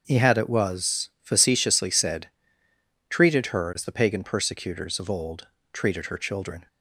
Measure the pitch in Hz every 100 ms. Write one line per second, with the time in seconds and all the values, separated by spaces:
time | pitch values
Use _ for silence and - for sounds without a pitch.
0 | - 131 127 110 110 117 98 92 - -
1 | - _ - 107 - 127 110 - 92 -
2 | 98 82 - _ _ _ _ _ _ _
3 | _ - 175 147 120 101 85 90 - -
4 | 113 98 - 104 - - - 85 - -
5 | 92 95 80 82 - _ _ - 107 85
6 | - 92 - 98 92 82 - _